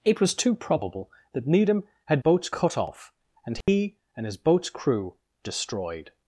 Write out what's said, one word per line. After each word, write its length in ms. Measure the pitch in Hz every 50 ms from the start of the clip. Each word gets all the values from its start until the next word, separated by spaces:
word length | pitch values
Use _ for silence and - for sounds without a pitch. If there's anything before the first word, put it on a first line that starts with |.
| _
It 160 | 214 214 -
was 140 | 196 185 -
too 220 | - - 247 220
probable 560 | - - - - 95 101 92 - 95 95 _ _ _ _ _ -
that 140 | 131 117
Needham 360 | 139 165 196 214 190 208 208 190 _ _ _ _
had 140 | - 156 139
boat's 320 | - 156 175 180 - -
cut 280 | - - - 170 -
off, 360 | 127 92 78 - - - - _ _ _ _ _ _ _
and 120 | 120 117
he 440 | - - - 196 202 208 202 _ _ _ _ _
and 80 | - 113
his 140 | 107 98 -
boat's 320 | _ 160 170 180 180 -
crew 440 | - - - 147 123 104 95 90 - _ _ _ _ _
destroyed. 680 | _ 104 - - - - 120 101 92 85 85 80 76 - _ _ _